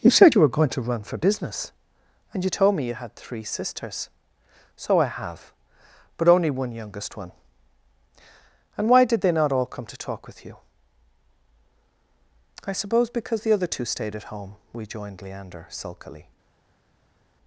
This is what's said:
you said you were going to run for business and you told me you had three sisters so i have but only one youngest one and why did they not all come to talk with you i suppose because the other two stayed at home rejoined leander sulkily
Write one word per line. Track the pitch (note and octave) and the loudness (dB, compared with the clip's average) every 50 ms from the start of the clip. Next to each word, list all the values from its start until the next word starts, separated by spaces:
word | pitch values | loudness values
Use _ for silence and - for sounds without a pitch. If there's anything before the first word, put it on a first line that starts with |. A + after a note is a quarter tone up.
you | - A3 | 6 6
said | - - G4+ D#4+ | 8 10 8 10
you | - G#3+ | 10 8
were | D#3+ C3+ - | 4 4 4
going | D3+ D#3 B2+ | 2 0 0
to | - C3+ | 0 -4
run | A2+ A#2+ B2 A2+ | -2 -2 -4 -4
for | G#2+ - - | -4 -8 -6
business | G#2+ - F#3+ G#3 - E3+ A2+ - - - - _ _ _ _ _ _ _ _ _ _ _ _ - | 0 0 0 0 0 -6 -10 -8 -10 -12 -12 _ _ _ _ _ _ _ _ _ _ _ _ -8
and | F3+ F3 | -4 -4
you | |
told | F#3+ - - G3 G3+ G3+ | -4 2 4 4 4 4
me | E3 C3 | 2 -2
you | A#2+ A#2 | -4 -4
had | A2+ B2+ A2 _ | -6 -10 -12 _
three | - - - A#2+ A2 G#2+ | -18 -12 -8 -8 -8 -8
sisters | - - - G2 - - - - A2 - - - - _ _ _ _ _ _ _ _ _ _ _ _ _ | -8 -8 -6 -8 -8 -8 -8 -10 -10 -8 -10 -12 -12 _ _ _ _ _ _ _ _ _ _ _ _ _
so | - - - G3+ F3 | -16 -2 2 2 2
i | D3 | 2
have | A#2+ A2+ B2+ A2+ F2 E2+ - - - _ _ _ _ _ _ _ - _ - _ _ _ | 0 -2 -8 -8 -10 -10 -12 -18 -20 _ _ _ _ _ _ _ -20 _ -20 _ _ _
but | - - | 2 6
only | E3+ F3 F3+ F3 D#3 | 6 6 6 4 0
one | C3+ B2+ C3 B2 | -2 -2 -6 -6
youngest | A#2 A2+ A2 G#2 F#2+ G2+ - - - | -6 -10 -10 -10 -10 -10 -10 -10 -10
one | G#2+ F#2+ - - _ _ _ _ _ _ _ _ _ _ _ _ _ _ _ _ - - - - - _ _ _ _ _ _ _ | -10 -10 -10 -12 _ _ _ _ _ _ _ _ _ _ _ _ _ _ _ _ -20 -20 -20 -20 -20 _ _ _ _ _ _ _
and | - G#3 A3+ | -2 2 6
why | B3 B3+ B3+ | 6 6 6
did | A#3 A#3 G3 | 4 2 2
they | - F#3 | 2 2
not | E3 D#3+ D#3 C#3+ | 2 2 2 2
all | C#3 B2+ B2+ | 2 0 0
come | - - - A#2 | -2 -6 -12 -12
to | - - - - | -12 -14 -10 -8
talk | - A#2 - - | -8 -8 -8 -10
with | - - - - | -18 -20 -16 -16
you | G2+ - - _ _ _ _ _ _ _ _ _ _ _ _ _ _ _ _ _ _ _ _ _ _ _ _ _ _ _ _ _ _ _ _ _ _ _ _ _ _ _ - - | -16 -16 -16 _ _ _ _ _ _ _ _ _ _ _ _ _ _ _ _ _ _ _ _ _ _ _ _ _ _ _ _ _ _ _ _ _ _ _ _ _ _ _ -10 -8
i | G3+ | -6
suppose | F#3+ - - G3 A3+ A#3 A#3+ A3+ | -6 -6 -4 0 2 2 2 2
because | - A#3+ A3 - A#3 G#3+ | -2 -6 -4 -2 -4 -2
the | - A3 | 2 2
other | A3 F#3+ F3+ | 2 2 2
two | F3 - - B2 | -4 -4 -6 -6
stayed | - - - A2+ G#2+ G2 | -6 -4 -6 -6 -6 -6
at | G#2+ - - A2+ | -8 -10 -10 -12
home | G#2 G2+ F#2+ G#2 - _ _ | -10 -12 -12 -16 -20 _ _
rejoined | - A#2+ A2 G#2 - G#2+ G#2 G2+ F#2+ F#2 | -10 -10 -10 -8 -10 -10 -10 -10 -12 -12
leander | G2+ F#2+ F#2+ G2 G2 F#2 F2+ E2 E2 - | -12 -12 -12 -12 -12 -12 -14 -14 -14 -14
sulkily | - - - F2+ F2 _ - - C#2+ D2+ - _ _ _ _ _ _ _ _ _ _ _ _ _ _ _ _ _ _ _ _ _ _ _ _ | -14 -10 -10 -10 -10 _ -14 -14 -14 -16 -18 _ _ _ _ _ _ _ _ _ _ _ _ _ _ _ _ _ _ _ _ _ _ _ _